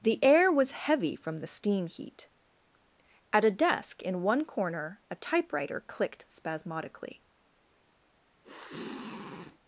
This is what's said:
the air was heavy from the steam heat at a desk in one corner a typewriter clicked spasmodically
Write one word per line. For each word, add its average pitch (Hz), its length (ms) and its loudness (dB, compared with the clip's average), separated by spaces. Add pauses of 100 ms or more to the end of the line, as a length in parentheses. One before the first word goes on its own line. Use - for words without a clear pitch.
the 220 200 4
air 330 280 8
was 277 200 4
heavy 247 440 0
from 160 220 -8
the 160 100 -8
steam 196 380 0
heat - 420 -14 (1040)
at 214 140 4
a 220 60 6
desk - 500 0
in 180 220 -4
one 247 220 2
corner 170 560 -6 (100)
a 190 40 -6
typewriter - 680 -4
clicked - 420 -6
spasmodically - 960 -10 (2500)